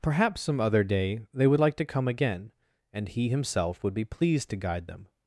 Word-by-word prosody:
Perhaps 195 +8 +2
some 150 -4 -1
other 110 -1 +4
day 100 +2 -1
they 130 0 +2
would 145 +2 +6
like 150 -1 +4
to 165 - -1
come 135 -3 -2
again 115 -5 -2 0.4
and 105 -1 -7
he 120 0 -1
himself 105 -10 -2
would 100 -1 -1
be 110 +1 -3
pleased 155 0 0
to 105 - -4
guide 85 -3 -5
them. 80 - -16
115 Hz, 215 wpm, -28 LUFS, 100-145 Hz, 0.4 s, would